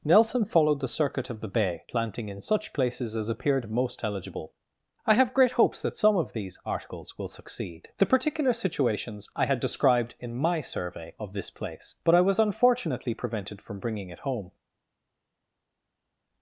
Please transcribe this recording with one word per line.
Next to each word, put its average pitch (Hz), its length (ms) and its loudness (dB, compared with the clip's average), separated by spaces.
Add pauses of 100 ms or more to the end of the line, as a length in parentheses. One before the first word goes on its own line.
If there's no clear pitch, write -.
Nelson 220 420 4
followed 151 340 4
the 135 80 0
circuit - 420 0
of 110 120 -6
the 110 60 -4
bay, 95 400 0
planting 113 400 -2
in 101 140 -6
such - 320 -2
places 120 420 -2
as 107 140 -2
appeared 123 400 0
most 120 340 -2
eligible. 92 500 -6 (520)
I 220 80 4
have 233 200 4
great 262 200 4
hopes - 300 2
that 123 120 -2
some 208 200 4
of 156 180 0
these 98 320 -4
articles 90 520 -6
will 98 100 -4
succeed. - 640 -8 (100)
The 190 80 6
particular 285 460 2
situations 110 840 -2
I 135 100 0
had 127 160 0
described 123 600 2
in 117 160 -6
my 160 240 0
survey 87 580 -6
of 101 140 -6
this 95 180 -4
place, - 540 -8
but 165 100 6
I 175 60 6
was 190 180 2
unfortunately 214 760 0
prevented 107 480 -6
from 101 200 -10
bringing 107 280 -4
it 87 120 -10
home. 110 300 -4 (1900)